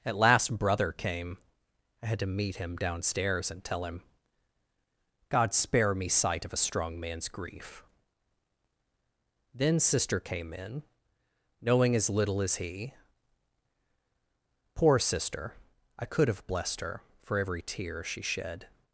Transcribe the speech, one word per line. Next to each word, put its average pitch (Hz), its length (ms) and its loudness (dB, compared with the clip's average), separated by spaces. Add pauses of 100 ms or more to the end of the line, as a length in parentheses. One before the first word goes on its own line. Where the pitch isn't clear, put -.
At 113 100 -2
last 113 420 6
Brother 101 340 2
came. 87 460 -4 (640)
I 117 60 -8
had 110 120 -2
to 104 60 0
meet 98 300 -2
him 87 200 -6
downstairs 90 760 -2
and 87 120 -12
tell 90 220 -4
him. 85 160 -8 (1300)
God 117 240 2
spare 107 400 2
me 92 160 -2
sight 85 340 0
of - 100 -8
a 76 40 -4
strong 82 420 -2
man's 85 300 -8
grief! - 540 -12 (1700)
Then 151 260 2
Sister 117 400 2
came 85 340 -8
in, 104 300 -10 (760)
knowing 123 340 6
as 107 140 2
little 101 320 2
as 95 140 0
he. 95 380 -8 (1800)
Poor 151 220 8
Sister! - 580 -2 (440)
I 120 60 -4
could - 220 2
have 104 200 -4
blessed - 340 -4
her 87 220 -8 (180)
for 104 160 -2
every 92 240 -2
tear 85 400 -8
she - 200 -8
shed. - 460 -6 (260)